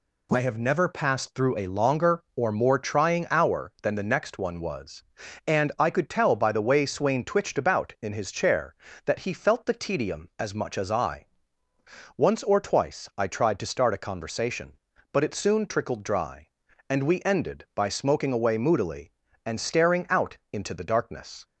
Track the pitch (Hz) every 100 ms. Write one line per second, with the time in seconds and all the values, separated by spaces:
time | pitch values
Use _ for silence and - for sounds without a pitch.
0 | _ _ _ 123 127 113 120 147 180 -
1 | 143 131 - - 131 113 92 95 117 151
2 | 170 170 _ - 117 107 123 135 - 147
3 | 165 170 170 156 156 82 67 _ 110 104
4 | 101 135 - - 92 87 82 69 71 -
5 | _ _ - - - 156 151 - 160 185
6 | - - 220 110 110 107 107 147 139 -
7 | 143 131 110 208 - - 135 160 - -
8 | 107 104 95 - 180 92 67 _ - -
9 | - - 190 - - 240 - 220 - 180
10 | 101 78 82 - 110 101 87 - 95 110
11 | 104 73 _ _ _ _ _ _ _ -
12 | - - 156 220 214 202 - 151 78 -
13 | - - 98 - 117 104 110 - 123 98
14 | - 92 78 - 120 - 71 _ _ _
15 | _ 139 151 - 202 214 214 160 - 117
16 | 101 98 73 71 - _ _ _ _ 139
17 | 139 180 190 196 92 73 - - 101 -
18 | 139 147 139 120 117 110 131 160 87 73
19 | - _ _ _ 113 113 - 165 170 180
20 | 175 185 110 - _ 107 95 87 85 113
21 | - 71 - - - _